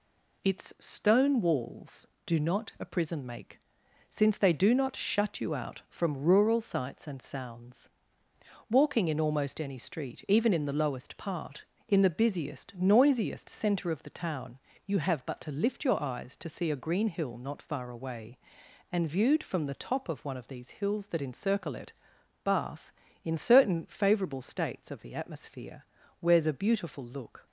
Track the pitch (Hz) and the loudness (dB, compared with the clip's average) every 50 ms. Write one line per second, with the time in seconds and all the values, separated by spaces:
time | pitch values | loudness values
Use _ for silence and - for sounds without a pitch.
0 | _ _ _ _ _ _ _ _ _ 190 185 - - - - _ - - - - | _ _ _ _ _ _ _ _ _ 0 0 0 -6 -16 -14 _ -14 -12 -12 -2
1 | - 208 220 254 269 285 285 240 180 170 160 131 117 - - - - - - - | 2 4 4 6 4 4 2 2 4 2 2 2 0 -4 -10 -14 -14 -16 -18 -18
2 | - _ _ _ _ - 170 156 151 160 175 214 226 - - - 185 _ - 180 | -20 _ _ _ _ 0 0 2 2 0 0 -2 -4 -8 -10 -12 -12 _ -2 -4
3 | 165 156 170 151 131 123 120 117 - _ - _ _ _ _ _ _ _ _ _ | -2 -2 -4 -6 -6 -8 -10 -10 -12 _ -20 _ _ _ _ _ _ _ _ _
4 | _ _ - - 214 214 202 - - 185 165 131 185 214 240 262 269 262 - - | _ _ 0 2 4 4 4 4 4 4 4 6 4 4 4 4 0 -2 -4 -6
5 | - - - - 214 208 - - 233 190 156 127 120 117 - - _ _ - - | -6 -2 0 0 0 -2 -2 -6 -6 -4 -4 -4 -6 -8 -10 -14 _ _ -4 -2
6 | 175 160 143 135 143 160 185 202 208 220 226 233 220 - - 151 127 131 - - | -2 -2 0 0 4 4 6 6 6 4 2 0 -2 -2 -4 -2 -2 -4 -8 -10
7 | - 156 135 131 - - - 135 131 120 117 117 120 123 123 - - - _ _ | -10 -10 -10 -10 -10 -8 -8 -6 -6 -8 -10 -12 -14 -18 -18 -20 -20 -20 _ _
8 | _ _ _ _ _ _ _ _ - - - - - _ 214 262 302 294 - 233 | _ _ _ _ _ _ _ _ -20 -20 -20 -20 -6 _ 4 4 4 6 2 0
9 | 185 160 151 151 156 151 151 151 143 139 - - 151 139 135 123 - - - 160 | 2 2 0 2 0 0 2 0 -2 -2 -4 -6 -6 -6 -6 -8 -10 -8 -8 -6
10 | 147 127 123 - - - 196 220 220 226 190 156 147 143 135 151 156 151 135 127 | -6 -6 -8 -10 0 2 2 4 4 4 2 2 0 0 0 2 0 0 0 -4
11 | - - - - - 202 185 160 131 - 139 - - _ _ _ _ - 208 196 | -8 -12 -16 -10 -6 -6 -6 -6 -6 -10 -12 -16 -20 _ _ _ _ 2 4 4
12 | 196 185 156 - 226 233 185 180 147 - - - - - - 180 180 190 202 233 | 4 4 4 4 2 2 2 0 -4 -4 -8 -10 -14 -16 -4 0 4 6 8 8
13 | 269 294 269 247 196 143 - - - - - - - 214 202 190 - 175 160 - | 8 6 4 2 0 -2 -4 -8 -10 -16 -8 -2 0 0 0 0 0 -4 -4 -4
14 | - 147 _ - 170 165 151 131 120 123 123 131 _ _ _ _ _ - 202 180 | -6 -14 _ -6 -6 -4 -4 -6 -8 -10 -14 -18 _ _ _ _ _ -2 -2 0
15 | 139 185 170 143 - - - _ - 156 139 143 180 269 - - - 277 196 - | 2 2 0 0 -2 -8 -8 _ -6 -6 -2 0 0 0 0 0 0 0 2 2
16 | 147 139 123 123 131 127 - _ - 165 - - 175 160 147 131 - 156 170 190 | 0 -4 -4 -6 -8 -10 -12 _ -10 -10 -6 -4 -2 -2 -2 -2 -2 -2 0 0
17 | 220 214 165 - 156 123 117 120 123 135 143 - - _ 156 131 123 123 123 117 | 0 -2 -2 -2 -4 -4 -6 -8 -8 -8 -8 -10 -8 _ -6 -6 -6 -8 -10 -8
18 | 127 131 123 117 110 110 123 _ _ - - - - - - - _ _ - 175 | -8 -8 -8 -8 -10 -12 -16 _ _ -20 -20 -20 -20 -20 -20 -20 _ _ -2 -2
19 | 170 151 147 190 220 254 302 302 - - - 175 151 139 139 _ - - 254 269 | 0 0 2 2 4 4 2 0 0 -2 -2 -2 -2 -2 -6 _ -4 -4 -4 -4
20 | - - 151 - _ 147 131 127 120 - 131 123 123 - - - 202 202 208 214 | -2 -6 -8 -6 _ -6 -6 -6 -8 -10 -12 -12 -12 -14 -8 -4 -2 -2 -2 -4
21 | 196 _ - 156 143 131 123 - - 196 196 208 - 156 117 120 - - - _ | -4 _ -4 -4 -4 -4 -8 -4 0 0 0 0 0 -4 -6 -6 -8 -12 -16 _
22 | _ _ _ _ _ _ _ _ _ 196 196 160 131 - - 156 - - _ _ | _ _ _ _ _ _ _ _ _ 0 0 0 0 -4 -10 -12 -16 -20 _ _
23 | _ _ _ _ _ 165 165 156 - - 233 269 - 214 175 165 - _ - - | _ _ _ _ _ -2 -2 -2 4 8 8 8 8 6 0 -2 -2 _ -4 0
24 | 202 196 214 196 196 151 135 131 123 - - - 170 131 - - _ - 143 - | 2 2 4 2 0 -4 -4 -8 -8 -8 -4 -4 -4 -4 -4 -8 _ -12 -12 -10
25 | - 123 120 139 151 - 160 139 - - - 127 113 117 - 147 _ _ _ _ | -10 -8 -8 -8 -6 -8 -10 -12 -14 -14 -12 -12 -12 -12 -12 -16 _ _ _ _
26 | _ _ _ _ - 170 170 170 147 156 139 - 190 214 233 - - 151 - 147 | _ _ _ _ 4 6 6 6 6 2 0 2 2 2 2 2 0 -8 -8 -10
27 | 123 120 123 139 117 - _ - _ _ | -12 -8 -8 -10 -10 -10 _ -20 _ _